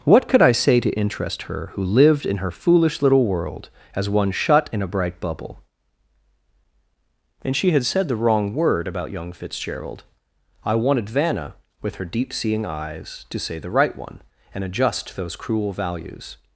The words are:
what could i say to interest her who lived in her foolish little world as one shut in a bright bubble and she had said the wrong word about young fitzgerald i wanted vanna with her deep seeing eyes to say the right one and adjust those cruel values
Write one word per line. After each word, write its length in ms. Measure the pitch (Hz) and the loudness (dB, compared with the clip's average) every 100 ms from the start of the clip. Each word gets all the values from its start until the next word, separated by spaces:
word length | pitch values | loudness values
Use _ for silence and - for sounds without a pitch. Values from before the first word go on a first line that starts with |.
what 240 | - 165 - | 8 6 6
could 140 | 254 | 6
i 100 | 156 | 6
say 280 | 117 - 123 | 6 4 4
to 100 | 117 | 2
interest 520 | - 104 - 92 - | 0 -2 -2 -6 -8
her 260 | - 80 82 | -8 -8 -8
who 100 | - | -4
lived 420 | 92 110 151 147 | 2 6 6 6
in 120 | - 98 | 0 -2
her 120 | 92 | -4
foolish 540 | - - 175 160 - | -2 4 4 4 2
little 220 | 139 135 | 4 4
world 440 | 113 90 85 - - _ _ | 4 0 -4 -8 -16 _ _
as 160 | - 101 | -4 0
one 220 | 104 101 | 2 2
shut 360 | 90 - 151 - | 0 4 4 4
in 100 | 104 | -4
a 60 | 95 | -2
bright 320 | 98 90 - | -2 -2 -4
bubble 420 | 87 80 57 - _ _ _ _ _ _ _ _ _ _ _ _ _ _ _ _ _ _ | -6 -6 -10 -14 _ _ _ _ _ _ _ _ _ _ _ _ _ _ _ _ _ _
and 120 | 156 | -4
she 140 | 131 185 | 0 2
had 160 | 151 | 2
said 220 | 120 185 170 | 2 -2 0
the 80 | |
wrong 400 | 113 117 107 101 | 0 2 2 0
word 320 | 120 165 90 87 | 0 0 0 -2
about 240 | 90 76 | -6 -6
young 200 | 92 87 | -8 -8
fitzgerald 720 | 85 87 - - - 78 - _ _ _ _ _ _ | -10 -10 -8 -8 -6 -8 -12 _ _ _ _ _ _
i 100 | 110 | -2
wanted 360 | 113 123 139 107 | 0 2 0 0
vanna 460 | 120 165 104 71 - _ _ | -2 0 -2 -6 -14 _ _
with 120 | 104 | -8
her 100 | - | -6
deep 280 | 90 113 131 | -4 -4 -4
seeing 320 | - 110 107 | -4 -2 -2
eyes 600 | 98 78 78 80 - - - | -2 -6 -8 -10 -14 -16 -10
to 100 | 113 | -8
say 200 | - 82 | -6 -8
the 100 | 87 | -2
right 260 | 117 143 | 0 0
one 260 | - 57 - _ _ _ | -2 -14 -14 _ _ _
and 100 | 95 | -8
adjust 500 | 95 92 127 - - | -6 0 -2 -2 -8
those 220 | - 87 - | -8 -8 -8
cruel 340 | - 110 104 | -4 -2 -2
values 680 | 95 92 87 - - - - _ | -4 -4 -6 -10 -14 -16 -20 _